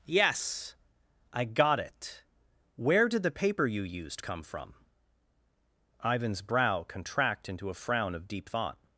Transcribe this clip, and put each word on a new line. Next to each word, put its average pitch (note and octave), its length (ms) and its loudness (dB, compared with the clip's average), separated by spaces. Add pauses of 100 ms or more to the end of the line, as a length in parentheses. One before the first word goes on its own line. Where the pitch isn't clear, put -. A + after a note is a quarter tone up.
"Yes. - 680 0 (560)
I B2 140 -2
got C#3+ 340 4
it. - 440 -12 (520)
Where F3 320 4
did A3+ 160 0
the F3 80 2
paper G3 340 2
you G#2+ 180 0
used F2 380 -8
come E2+ 220 -6
from?" C2+ 300 -10 (1300)
Ivan's A#2 380 0
brow A2+ 420 2
contract A2 640 -2
into F#2+ 220 -6
a F2+ 40 -6
frown G#2+ 420 -2
of E2+ 120 -10
deep G2 220 -8
thought. G#2 320 -4 (200)